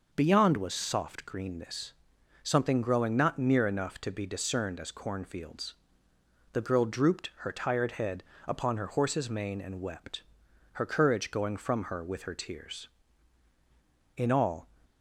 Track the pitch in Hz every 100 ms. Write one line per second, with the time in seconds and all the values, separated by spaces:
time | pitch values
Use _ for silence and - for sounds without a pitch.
0 | _ - 151 202 202 120 92 - - 107
1 | 80 - - 95 95 85 82 - - _
2 | _ _ _ _ - 147 131 127 113 120
3 | 113 113 156 - 131 131 107 98 92 -
4 | - 95 95 92 - 127 101 87 80 -
5 | 113 98 92 92 80 - - - _ _
6 | _ _ _ _ _ 120 110 127 113 117
7 | 147 185 - - 101 - - 123 120 -
8 | 107 92 - - - 120 123 110 95 -
9 | 139 160 123 107 101 98 92 92 92 82
10 | - - - _ _ _ _ - 120 -
11 | 151 110 - 110 104 101 - 117 92 90
12 | 85 95 - 87 - 78 73 - - _
13 | _ _ _ _ _ _ _ _ _ _
14 | _ - 120 135 104 82 - _ _ _